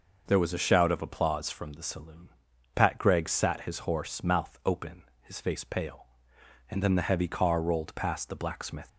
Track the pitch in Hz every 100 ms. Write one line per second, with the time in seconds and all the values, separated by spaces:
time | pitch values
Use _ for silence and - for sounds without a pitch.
0 | _ _ - 98 85 87 - 92 85 85
1 | 78 - 82 76 - - 76 73 - 78
2 | 78 80 87 _ _ _ _ - 107 -
3 | 104 87 82 - 92 - - - - 80
4 | 78 - 87 90 85 - - 87 78 82
5 | - _ - 95 92 80 - - 78 -
6 | - _ _ _ - - _ 98 98 90
7 | 87 90 87 - 90 82 82 82 78 -
8 | 90 80 - 80 82 - - 80 -